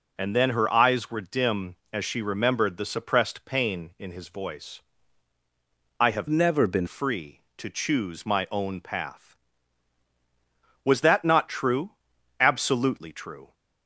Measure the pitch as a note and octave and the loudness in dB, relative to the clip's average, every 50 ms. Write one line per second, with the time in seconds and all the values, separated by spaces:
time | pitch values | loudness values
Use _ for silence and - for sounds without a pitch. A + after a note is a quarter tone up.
0 | _ _ _ - F#2+ G2 G#2 A#2+ B2+ C3 A#2 A#2 A2 - - A#2 B2 B2+ B2+ A#2+ | _ _ _ -6 -6 0 2 2 2 2 2 0 0 2 4 6 6 6 4 0
1 | G#2+ - A#2 G#2+ F#2+ _ - C3 B2+ A#2+ G#2+ G2+ F#2+ F2+ F2+ _ _ _ - G#2+ | -2 -6 -8 -8 -8 _ -2 0 0 0 0 -2 -4 -8 -12 _ _ _ -6 -6
2 | F#2+ - - B2 G#2+ G#2 G2 G2+ A#2 B2+ B2+ A2+ A2 G2+ F2+ F2+ G#2 - - A#2 | -6 -4 -6 -4 -4 -4 -2 2 2 2 4 2 0 0 0 -4 -8 -6 -6 -8
3 | - - - B2 A2+ - - - _ - C3 C3+ B2+ A2 F#2+ F2 E2 D#2+ _ _ | -4 2 2 2 2 2 -6 -16 _ -6 -4 -2 -2 -2 -4 -6 -10 -14 _ _
4 | F#2+ F#2 F2 F#2 E2+ - - G2+ F#2+ F2 D2+ C#2+ - - - - _ _ _ _ | -12 -12 -10 -12 -14 -12 -10 -8 -8 -8 -8 -10 -14 -18 -18 -20 _ _ _ _
5 | _ _ _ _ _ _ _ _ _ _ _ _ _ _ _ _ _ _ _ _ | _ _ _ _ _ _ _ _ _ _ _ _ _ _ _ _ _ _ _ _
6 | A#2+ A#2+ A2 A2+ G2 D3 D3+ D#3+ E3+ E3+ D#3 D3+ A#2+ F#2+ F2+ F#2+ F2+ E2+ - - | 2 2 2 0 -2 0 0 2 2 2 4 2 2 2 2 -2 -2 -2 -6 -6
7 | C#3 C3+ A#2+ F#2 D#2 C#2+ D2 _ _ _ _ - - G#2 _ - - - D3+ B2+ | -4 -4 -4 -4 -8 -12 -20 _ _ _ _ -14 -14 -10 _ -8 -2 -2 0 0
8 | G#2 F2+ E2 E2 - G#2+ G#2 G2 F#2+ - G#2 G2+ G2 G2 F#2+ F2+ - - - F#2 | -2 -4 -8 -10 -4 -2 -2 -2 -2 -2 -4 -4 -4 -4 -6 -10 -10 -8 -8 -6
9 | D#2+ C#2 - _ _ _ _ _ _ _ _ _ _ _ _ _ _ _ _ _ | -8 -8 -12 _ _ _ _ _ _ _ _ _ _ _ _ _ _ _ _ _
10 | _ _ _ _ _ _ _ _ _ _ _ _ _ _ _ _ _ C3+ C3+ A#2+ | _ _ _ _ _ _ _ _ _ _ _ _ _ _ _ _ _ 2 2 6
11 | - D#3 F#3 G3+ - E3 D#3+ D#3 - - - - - B2+ B2 C3+ F3+ G#3 _ _ | 6 4 4 6 4 4 4 4 2 0 -8 -2 0 0 0 0 -2 -8 _ _
12 | _ _ _ _ _ _ _ _ B2+ C#3 C3+ A#2+ - - C3+ A#2+ B2+ C3+ A#2 - | _ _ _ _ _ _ _ _ 4 4 4 2 0 0 0 2 2 0 0 -2
13 | E2+ D#2+ - - - - D#2 C#2 C2+ - _ _ _ _ _ _ _ | -10 -14 -14 -12 -12 -12 -14 -14 -16 -20 _ _ _ _ _ _ _